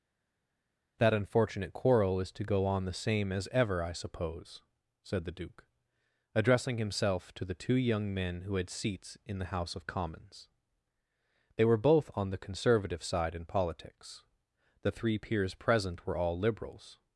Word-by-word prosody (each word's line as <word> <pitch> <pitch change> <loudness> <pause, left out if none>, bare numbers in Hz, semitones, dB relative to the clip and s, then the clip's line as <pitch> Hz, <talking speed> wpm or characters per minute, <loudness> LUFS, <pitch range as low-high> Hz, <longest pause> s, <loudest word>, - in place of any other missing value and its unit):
"That 110 -2 +6
unfortunate 105 -1 0
quarrel 105 -8 +4
is 95 - -5
to 105 - -7
go 100 -2 +1
on 95 -1 0
the 90 - -4
same 105 +1 0
as 95 0 -3
ever, 110 -9 +3
I 85 +1 -5
suppose," 85 - -8 0.4
said - - -4
the - - -5
Duke, - - -13 0.7
addressing 125 +2 +4
himself 100 -4 -1
to - - -7
the 95 0 -6
two 125 +9 0
young 105 -6 +1
men 90 -2 -3
who 100 +1 -4
had 90 0 -2
seats 100 -6 -6
in 100 -2 -6
the 95 0 -7
House 85 -1 -3
of 95 - -12
Commons. 95 +3 -8 1.1
They 110 - +6
were 115 0 +7
both 145 +6 +5
on 100 -1 -1
the 95 - -5
Conservative 100 -3 +1
side 85 -1 -1
in 85 0 -9
politics. 85 -1 -5 0.6
The - - +1
three 110 -2 -1
peers 100 -3 -2
present 95 -4 +1
were - - -2
all 85 0 0
Liberals. 110 +2 -3
100 Hz, 165 wpm, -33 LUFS, 90-110 Hz, 1.1 s, were